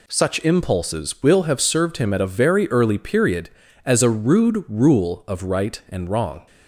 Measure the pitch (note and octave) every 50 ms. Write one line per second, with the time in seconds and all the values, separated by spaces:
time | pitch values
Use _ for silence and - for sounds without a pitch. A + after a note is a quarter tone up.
0 | _ _ - - B2+ - - - - D#3+ F3 F3+ - - G#2+ F2+ E2 - - D#2+
1 | D2 - - _ - C#3 F#3 F#3+ F3 D#3+ C#3 - - - - D#3+ E3+ E3+ E3 -
2 | B2 G2+ G2 F#2+ G2 F#2 F#2+ F#2+ B2 D#3+ F#3 G3+ G3+ - - A#2+ A#2+ A2 G#2 G2+
3 | - - - G#3+ A3 C3+ F2+ F2 D#2+ - _ _ _ _ _ _ _ C3+ B2+ A2+
4 | B2 A#2+ A2+ G#2+ G#2+ B2 E3 A3 A3+ A#3 A3+ G#3+ E3 - G#2 G#2+ B2 D#3+ D3 G#2+
5 | F2+ E2+ F2+ - _ - G2 F2+ F#2+ F#2 F#2 F#2+ G2+ A2+ - - _ - F#2+ F#2
6 | F2 F2 G2+ A#2 A2+ E2+ C2+ D2 - _ _ _ _